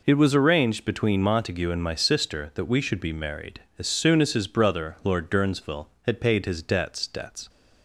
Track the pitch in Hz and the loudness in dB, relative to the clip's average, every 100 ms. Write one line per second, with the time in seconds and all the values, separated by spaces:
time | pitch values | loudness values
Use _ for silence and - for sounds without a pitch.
0 | - 143 151 143 143 175 120 107 - 98 | 2 4 6 6 4 4 2 0 -4 -2
1 | 110 98 98 113 110 87 87 85 85 82 | 0 2 2 0 -2 -4 -2 -2 -4 -2
2 | - 147 - 78 73 - 90 127 - 98 | 0 0 -2 -8 -8 -8 -2 -2 -2 -4
3 | 82 80 76 76 - - _ - - - | -4 -6 -6 -8 -14 -18 _ -10 -6 0
4 | 160 160 147 120 98 117 107 85 78 - | 4 4 2 0 -2 2 2 2 -8 -4
5 | 101 90 80 98 98 90 - 73 78 _ | 0 0 0 0 0 -2 -6 -10 -10 _
6 | - 117 117 107 92 82 - 98 73 - | -4 0 0 0 -2 -6 -2 -2 -2 -8
7 | - - - - - _ _ _ | -10 -10 -12 -16 -20 _ _ _